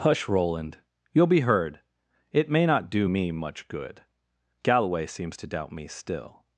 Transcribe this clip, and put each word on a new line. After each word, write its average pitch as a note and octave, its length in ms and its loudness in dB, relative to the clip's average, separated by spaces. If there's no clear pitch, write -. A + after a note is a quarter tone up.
"Hush, - 260 2
Roland! E2+ 520 0
you'll E3+ 140 6
be E3+ 140 4
heard. F#2 380 0
It D3+ 180 2
may D#3 160 4
not B2 240 2
do G#2 180 2
me F#2 280 0
much D#2+ 340 -8
good. - 360 -10
Galloway F#2+ 440 2
seems E2+ 280 -8
to - 100 -14
doubt D#2 280 -8
me D#2+ 160 -10
still." - 560 -10